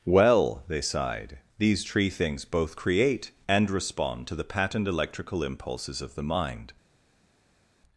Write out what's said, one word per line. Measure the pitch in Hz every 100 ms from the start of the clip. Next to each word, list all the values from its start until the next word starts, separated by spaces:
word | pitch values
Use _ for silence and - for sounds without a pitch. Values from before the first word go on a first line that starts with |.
"Well, | - 95 113 113 65 55 -
they | 76
sighed | - 78 64 55 52 67 _ -
these | 107 95
tree | - 107 98
things | - 82 71
both | - 85 78 -
create | 95 92 139 123 - _ -
and | 101 104
respond | 95 - - 71 60 64
to |
the | 80
patterned | - 98 95 110 98
electrical | 82 76 - 87 92
impulses | 69 67 - 64 - 67
of | 67
the | -
mind. | 73 87 78 58 57 - _ _ _ _ _ _ _ _ _ _ _